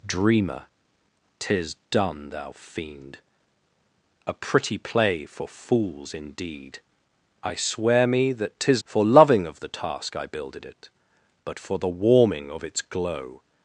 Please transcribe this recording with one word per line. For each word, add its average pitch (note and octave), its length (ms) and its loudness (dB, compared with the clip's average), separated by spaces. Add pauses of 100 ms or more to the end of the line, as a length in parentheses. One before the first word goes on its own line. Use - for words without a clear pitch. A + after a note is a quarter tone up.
Dreamer: F#2+ 600 0 (720)
'Tis E2+ 360 -4 (140)
done, D2+ 400 -2
thou C#2+ 260 -12
fiend! C#2+ 640 -14 (1040)
A F#2 80 -6
pretty - 440 -2
play F#2+ 480 0
for - 220 -12
fools, E2 680 -4
indeed. D2 680 -12 (640)
I G#2 120 -6
swear A#2+ 520 2
me B2+ 260 2
that G#2+ 260 -6
'tis B2+ 240 2
For G#2+ 200 0
loving A#2+ 420 8
of D2+ 140 -10
the D2 80 -12
task - 480 -10
I D2 100 -6
builded C#2 400 -10
it, - 240 -20 (540)
But D#2 140 -8
for F#2 220 -6
the F#2 80 -2
warming F#2 640 4
of D#2+ 120 -10
its - 180 -6
glow. C#2 600 -6 (220)